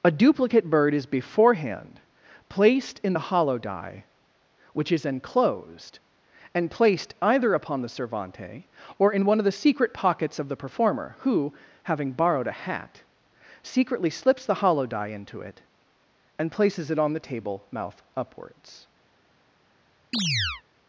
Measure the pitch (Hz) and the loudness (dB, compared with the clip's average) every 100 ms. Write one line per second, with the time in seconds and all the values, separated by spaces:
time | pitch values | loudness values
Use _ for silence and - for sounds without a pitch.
0 | 175 147 247 302 254 233 175 156 147 147 | 2 4 4 4 2 2 2 2 2 0
1 | 127 135 - - 233 202 131 95 - - | -2 -6 -2 4 4 4 -4 -8 -12 -20
2 | _ _ - - _ 190 214 262 - - | _ _ -20 -20 _ 4 4 4 -4 -6
3 | 196 170 - 180 151 123 110 92 92 98 | -2 -2 0 2 2 0 -6 -10 -10 -14
4 | - _ _ _ _ _ _ - 147 165 | -20 _ _ _ _ _ _ -6 -2 -2
5 | 151 131 - 247 220 101 82 82 - - | -2 -6 -2 2 2 0 -10 -20 -20 -20
6 | _ _ _ _ - 175 170 - 226 180 | _ _ _ _ -6 -4 -4 2 2 2
7 | - - 202 262 233 165 - 139 117 - | -6 -2 2 2 2 0 -2 -6 -6 -6
8 | 120 110 95 - 104 107 - - - - | -6 -6 -6 -12 -14 -16 -20 -20 -20 2
9 | 196 196 196 214 202 - 294 - 254 - | 2 4 4 4 2 2 2 4 0 2
10 | 190 165 151 - 143 139 135 - 226 131 | 0 0 -4 -4 -6 -8 -8 0 0 0
11 | 73 - 269 202 143 - - _ - 151 | -6 -4 0 0 -2 -8 -20 _ -6 -2
12 | 139 127 170 147 113 95 185 113 - - | -2 0 2 2 -2 -6 -8 -8 -10 -20
13 | _ _ _ _ - - - 254 247 240 | _ _ _ _ -20 -20 -4 -2 0 0
14 | 170 - 262 262 - 185 196 151 127 110 | -2 0 0 0 -2 2 2 2 0 -4
15 | 104 104 101 101 98 - _ _ _ _ | -6 -8 -12 -12 -12 -16 _ _ _ _
16 | _ _ _ - 160 - 208 185 147 156 | _ _ _ -6 -6 2 0 0 -4 0
17 | 151 156 - 120 101 98 _ 117 98 - | 0 -2 -6 -6 -6 -8 _ -8 -8 -10
18 | _ - 120 - 50 _ - - _ _ | _ -8 -8 -12 -20 _ -20 -20 _ _
19 | _ _ _ _ _ _ _ _ _ _ | _ _ _ _ _ _ _ _ _ _
20 | _ 233 175 - 1077 1047 _ _ | _ -6 -2 -2 -2 -6 _ _